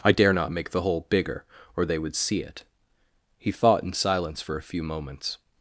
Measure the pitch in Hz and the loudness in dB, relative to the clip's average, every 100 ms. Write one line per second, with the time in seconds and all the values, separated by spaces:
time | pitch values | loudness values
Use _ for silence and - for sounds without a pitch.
0 | 107 101 101 92 82 85 80 90 95 82 | 4 6 4 4 -2 -4 -4 -2 0 -2
1 | - 98 - - _ - - - 85 80 | 0 0 0 -8 _ -20 -12 -4 -2 -2
2 | 78 - - 98 62 - - _ _ _ | -4 -6 -4 -4 -6 -14 -20 _ _ _
3 | _ _ _ _ 110 - 117 104 92 - | _ _ _ _ -6 4 4 4 0 -2
4 | 98 92 85 76 - 76 - 85 80 80 | 0 0 -2 -8 -8 -8 -6 -6 -4 -6
5 | 71 69 - - _ _ | -8 -10 -10 -10 _ _